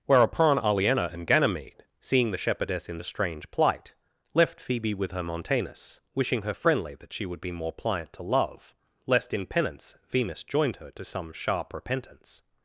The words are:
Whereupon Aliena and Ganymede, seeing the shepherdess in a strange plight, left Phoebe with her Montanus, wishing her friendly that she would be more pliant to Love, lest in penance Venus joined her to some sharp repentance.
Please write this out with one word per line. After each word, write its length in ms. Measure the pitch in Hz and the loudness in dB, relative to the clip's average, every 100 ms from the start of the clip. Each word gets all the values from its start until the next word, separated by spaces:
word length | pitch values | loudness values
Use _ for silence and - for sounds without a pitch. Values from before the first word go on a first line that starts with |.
Whereupon 540 | - 131 113 - 160 135 | 6 6 6 6 4 6
Aliena 500 | 107 101 101 127 87 | 4 4 4 2 0
and 160 | 85 82 | -4 2
Ganymede, 560 | 143 135 85 65 - _ _ | 4 4 0 -6 -20 _ _
seeing 320 | - 131 117 | 0 2 2
the 60 | 95 | 0
shepherdess 520 | - 104 - 90 - | -2 -2 -2 -2 -4
in 100 | 85 | -6
a 40 | |
strange 460 | 82 - 92 78 - | -8 -4 -4 -4 -6
plight, 420 | - 151 73 - _ _ _ _ | 2 2 2 -12 _ _ _ _
left 260 | 160 165 - | 2 2 0
Phoebe 340 | - 123 110 | -4 -2 0
with 180 | 98 95 | -2 -2
her 120 | 92 | -2
Montanus, 760 | 85 85 - 135 90 - - - _ | -4 -4 0 -2 -2 -8 -16 -18 _
wishing 280 | - 123 120 | -4 0 0
her 120 | 101 | -2
friendly 400 | 98 165 139 78 71 | 0 2 2 -2 -12
that 160 | - | -14
she 140 | - 95 | -8 -6
would 140 | 87 | -6
be 120 | 90 | -6
more 200 | 87 82 | -4 -6
pliant 400 | - 117 92 80 | -2 -2 -2 -4
to 80 | - | -10
Love, 520 | 90 131 82 - - _ _ _ - | -2 0 0 -6 -20 _ _ _ 0
lest 280 | 123 - | 0 2
in 120 | 104 92 | -6 -2
penance 500 | 170 123 71 - - _ | -2 -2 -4 -12 -14 _
Venus 360 | 131 107 78 | -2 -2 -6
joined 340 | - 147 147 98 | -4 0 0 -2
her 120 | 76 | -12
to 120 | - | -12
some 280 | 95 95 82 | -8 -6 -8
sharp 420 | - - 92 80 | -6 -2 -2 -4
repentance. 680 | 80 - 131 - - - - _ _ | -10 -4 -6 -6 -18 -16 -16 _ _